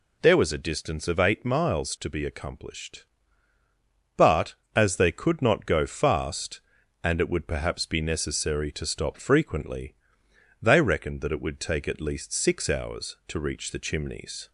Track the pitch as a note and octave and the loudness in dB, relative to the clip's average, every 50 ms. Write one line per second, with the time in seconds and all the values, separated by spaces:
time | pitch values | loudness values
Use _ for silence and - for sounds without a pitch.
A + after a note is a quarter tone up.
0 | _ _ _ _ - D#3 F3+ D#3 G2 C#2 D2+ C#2 - D#2+ D2+ - - - D#2+ D#2 | _ _ _ _ 6 6 8 8 4 2 0 -4 -4 -4 -4 -4 -6 -6 -6 -4
1 | - - E2+ F2 F2+ F#2+ A2 - - B2 B2 D3+ F3 D#3 F#2+ D2+ C2+ - - _ | -2 -2 2 4 4 2 2 0 -2 -2 0 0 0 0 0 -2 -2 -6 -8 _
2 | - D#2+ C#2+ D#2 C#2+ C#2 - - - C#2+ C2 - - - - - - - - - | -8 -8 -6 -4 -6 -6 -8 -10 -12 -12 -12 -12 -14 -14 -14 -14 -16 -16 -18 -20
3 | _ _ _ _ _ _ _ _ _ _ _ _ _ _ _ _ _ _ _ _ | _ _ _ _ _ _ _ _ _ _ _ _ _ _ _ _ _ _ _ _
4 | _ _ _ - F3 A#2 D#2+ E2+ F#2+ - - _ _ _ _ A2+ G#2+ G2+ - - | _ _ _ 6 6 8 8 4 2 -2 -8 _ _ _ _ 2 2 2 4 4
5 | G2 F2 - - - E3 E3+ D#3 C3 A2+ G2+ - - - F2+ D#2 C#2+ - - - | 2 2 2 0 -2 -2 0 2 2 2 2 2 2 0 2 2 2 0 -2 0
6 | - C#3+ G#2+ D2 C2 C#2 - - - - - - _ _ _ _ _ _ _ _ | 2 2 2 2 0 -4 -6 -8 -10 -10 -12 -18 _ _ _ _ _ _ _ _
7 | - E2+ E2+ E2 E2+ - E2+ E2+ - - E2 D2 D2+ F2 E2+ - - _ E2+ D#2+ | -2 -2 2 2 0 0 0 -4 -2 -2 -4 -2 -2 -2 -2 -2 -4 _ -2 -2
8 | D#2 D#2+ D#2+ D#2 - D#2+ D2 - - E2 D2+ D2 D2+ D2 - - D#2+ - - - | 0 0 -2 -2 -4 -4 -4 -4 -2 -2 -2 -2 -2 -4 -6 -8 -8 -8 -6 -4
9 | D#2+ C#2+ - - - - C3 D#3 D#3+ - - D2+ C#2+ - B1+ C2 C2 - _ _ | -4 -6 -6 -8 0 2 2 2 2 0 -6 -6 -6 -6 -8 -10 -10 -12 _ _
10 | _ _ _ _ _ _ _ _ _ _ _ _ - A2 C3+ F3 D#3 G2+ D#2 C#2 | _ _ _ _ _ _ _ _ _ _ _ _ 4 6 6 6 6 4 2 0
11 | - - C#2+ C#2 C#2+ D2 D#2 C#2 B1+ D#2+ C#2+ - - - E2 D2+ - D2+ - - | 0 -8 -8 -4 -4 -4 -2 -2 -4 -6 -6 -6 -4 -4 -4 -2 -2 -4 -6 -4
12 | D#2 D2 D2 C#2+ - - - - - F3+ F3 - - - D2+ C2 A#1+ A#1 A#1 A1 | -4 -6 -4 -6 -8 -6 -6 0 0 0 0 0 -2 -2 -2 -2 -4 -8 -10 -10
13 | - - - _ _ - - E2 D2 C#2 C2+ - - - - - - - - D#2 | -12 -12 -14 _ _ -10 -8 -4 -4 -4 -4 -6 -8 -10 -10 -8 -6 -4 -4 -4
14 | D2 C2+ A1 - - - - - - _ | -4 -6 -8 -12 -14 -14 -14 -14 -14 _